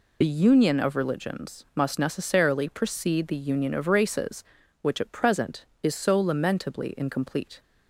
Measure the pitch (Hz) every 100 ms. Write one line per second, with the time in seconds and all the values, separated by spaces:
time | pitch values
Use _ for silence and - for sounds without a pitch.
0 | _ _ 156 147 208 269 202 143 139 143
1 | 131 127 - - - - - - 139 -
2 | 147 - - 185 160 139 147 - 226 -
3 | 175 160 165 147 139 139 135 147 156 202
4 | 214 - - - - _ _ _ 147 -
5 | - - - 190 87 - _ _ 156 -
6 | - 196 185 147 170 190 - - 123 -
7 | 139 - 131 147 - - _ _